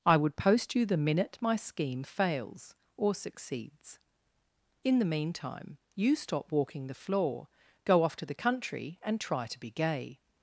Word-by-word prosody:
I 170 -1 +10
would 150 -1 +1
post 215 +6 +4
you 240 -2 +5
the 195 -5 +2
minute 155 +5 +1
my 230 -1 +3
scheme 140 - -4
fails 150 - -2 0.2
or 205 0 +3
succeeds. 140 - -9 0.8
In 260 -1 +5
the 225 - +4
meantime, 155 -2 -4 0.2
you 240 +9 +4
stop 160 - -5
walking 145 -1 0
the 135 - -8
floor. 195 +5 -1 0.3
Go 180 -4 +7
off 165 -4 +1
to - - -7
the 145 - -7
country 240 - -2
and 215 +1 -1
try 125 - -2
to 125 - -8
be 120 -2 -11
gay. 145 -1 -2
160 Hz, 165 wpm, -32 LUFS, 145-205 Hz, 0.8 s, I